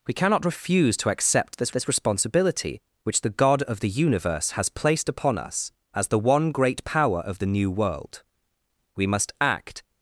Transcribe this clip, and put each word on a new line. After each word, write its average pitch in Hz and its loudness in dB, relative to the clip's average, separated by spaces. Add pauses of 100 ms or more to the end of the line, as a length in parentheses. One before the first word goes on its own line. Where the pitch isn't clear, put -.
We 131 -4
cannot 185 0
refuse 170 2
to - 0
accept - 0
this - -4
this 127 -2
responsibility 117 0 (220)
which - -2
the 107 -2
God 139 4
of 110 -4
the 110 0
Universe 98 0
has - -4
placed - 0
upon 135 -2
us - -8 (200)
as 101 -4
the 110 2
one 143 4
great 131 0
power 117 0
of 98 -8
the 95 -2
New 98 2
World. 92 -4 (720)
We 98 2
must 101 0
act! - -2 (180)